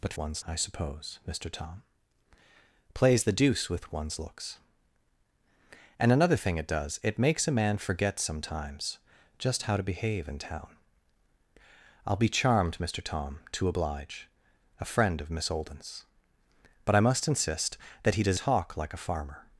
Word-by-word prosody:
But - - -4
one's, 75 +3 -5
I 80 - -6
suppose, 75 -2 -4
Mister - - -6
Tom? 80 +6 -10 1.1
plays 125 -3 +6
the 105 - +3
deuce 135 +5 +4
with 85 0 -6
one's 75 +1 -5
looks. - - -9 1.4
And 120 +1 +6
another 155 +4 +7
thing 90 -4 -1
it 80 - -4
does: 75 0 -3
it 110 0 -1
makes 155 +7 +4
a - - +2
man 105 -5 +2
forget 100 0 -1
sometimes 75 -1 -4 0.4
just 130 0 0
how 105 -5 +1
to 100 - -2
behave 100 +1 -3
in 70 -1 -8
town. - - -9 1.4
I'll 100 - +1
be 110 0 +3
charmed, 100 -10 +3
Mister 85 0 -4
Tom, 75 0 -6
to 95 - 0
oblige 75 -5 -4 0.5
a - - -5
friend 100 -10 +2
of 75 - -10
Miss 80 -1 -2
Olden's; 80 -1 -7 0.8
but 105 - +4
I 105 - +9
must 130 +7 +4
insist 80 - +1 0.3
that - - +4
he 110 - +2
does 95 -3 +2
talk - - 0
like - - -5
a - - -10
farmer." 75 -1 -6
90 Hz, 160 wpm, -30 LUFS, 80-110 Hz, 1.4 s, I